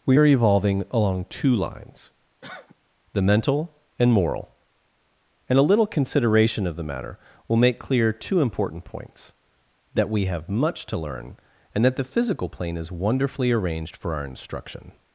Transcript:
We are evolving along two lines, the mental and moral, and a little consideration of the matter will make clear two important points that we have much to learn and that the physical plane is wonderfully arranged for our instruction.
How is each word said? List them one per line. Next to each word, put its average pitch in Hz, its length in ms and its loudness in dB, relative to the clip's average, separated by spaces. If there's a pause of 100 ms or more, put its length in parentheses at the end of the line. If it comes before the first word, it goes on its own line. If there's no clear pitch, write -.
We 131 140 4
are 151 100 6
evolving 101 640 4
along 95 340 0
two - 280 0
lines, - 600 -6 (1000)
the 101 80 0
mental 110 560 0 (200)
and 123 140 4
moral, 80 460 0 (920)
and 131 80 4
a 139 60 6
little 208 240 4
consideration 110 800 2
of 78 80 -4
the 82 80 -8
matter 65 340 -8 (300)
will 117 80 0
make 120 240 2
clear 117 320 0
two - 280 -2
important 101 440 -2
points - 480 -16 (640)
that 107 140 0
we 104 160 0
have 85 220 -4
much 131 380 -4
to 107 120 -6
learn 69 400 -8 (360)
and 110 100 0
that 127 120 2
the 131 80 -4
physical 214 440 -2
plane 85 300 -6
is 82 140 -8
wonderfully 123 580 -2
arranged 85 460 -2
for 82 180 -6
our 73 100 -4
instruction. - 720 -12 (180)